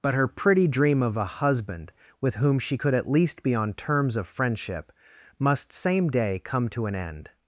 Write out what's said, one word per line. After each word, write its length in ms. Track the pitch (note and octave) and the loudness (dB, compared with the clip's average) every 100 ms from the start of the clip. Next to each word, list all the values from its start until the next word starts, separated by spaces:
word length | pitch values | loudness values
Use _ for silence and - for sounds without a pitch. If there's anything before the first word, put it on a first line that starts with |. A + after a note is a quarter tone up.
But 120 | C#3 | 0
her 140 | C3 C3 | 0 0
pretty 400 | - G3+ F#3+ F3 | 2 4 4 4
dream 360 | B2+ D3 C#3 | 4 2 4
of 140 | A#2+ A2 | 2 0
a 80 | |
husband 640 | F#2+ - C#3+ C3 G2+ E2+ D#2+ _ - _ | -4 0 0 0 -2 -10 -12 _ -20 _
with 160 | C3+ | -4
whom 240 | G#2 C#3+ C3+ | 0 2 2
she 180 | - | 0
could 200 | C3+ D3 | -2 0
at 140 | B2+ - | 0 2
least 340 | D3 F3 - | 2 2 0
be 120 | C3+ | 0
on 180 | A#2+ G#2+ | 0 0
terms 440 | G2 - D3 C#3 A2+ | -4 -2 0 0 -2
of 100 | F2+ | -6
friendship 680 | - B2+ A2 - E2+ - _ _ - - _ | -2 -2 -2 -6 -8 -10 _ _ -20 -20 _
must 340 | C#3 C#3 - | 0 0 -2
same 360 | - F#3 F#3+ F3 | -2 0 0 2
day 320 | B2 G#2+ F#2+ | 0 0 -4
come 260 | - B2+ A#2 | -4 -2 -2
to 180 | A#2+ G#2+ | -2 -4
an 80 | |
end 360 | G2 F2 D#2 - _ | -4 -6 -10 -16 _